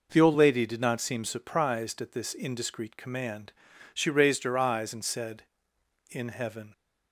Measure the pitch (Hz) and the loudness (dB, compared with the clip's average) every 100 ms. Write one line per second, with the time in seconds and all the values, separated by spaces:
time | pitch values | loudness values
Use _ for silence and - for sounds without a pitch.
0 | _ 160 160 151 147 123 110 117 120 117 | _ 6 6 8 6 4 -2 0 -2 -2
1 | - 120 107 117 - 170 147 117 113 - | -4 -6 -6 -8 -4 -2 0 -2 -6 -8
2 | 120 123 107 - 151 123 117 - 110 - | -8 -8 -8 -8 -8 -6 -8 -8 -12 -12
3 | 127 127 123 107 104 _ _ - - - | -10 -8 -6 -8 -14 _ _ -20 -14 -4
4 | 170 147 143 131 127 127 127 113 110 113 | 2 6 6 4 0 0 2 0 -4 -8
5 | - 127 113 110 _ _ _ _ _ _ | -8 -6 -8 -12 _ _ _ _ _ _
6 | _ 139 120 104 117 107 107 _ _ _ | _ -10 -8 -6 -8 -8 -18 _ _ _
7 | _ | _